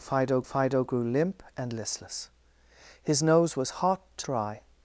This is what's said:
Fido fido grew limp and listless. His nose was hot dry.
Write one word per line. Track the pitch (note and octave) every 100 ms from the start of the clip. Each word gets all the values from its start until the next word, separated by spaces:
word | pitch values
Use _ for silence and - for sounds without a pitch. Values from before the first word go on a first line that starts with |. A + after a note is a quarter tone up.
Fido | - C3+ C3 C3
fido | B2+ C#3 C3 C3+
grew | B2 B2+ A#2
limp | C3 F3 F#3+ - -
and | B2
listless. | A2+ G#2 - F#2 - - _ _ _ _ - - -
His | - C#3+
nose | D#3+ E3 E3+ C3+
was | C3 -
hot | F3+ F#3+ _ -
dry. | - B2 G#2+ G#2+ _ _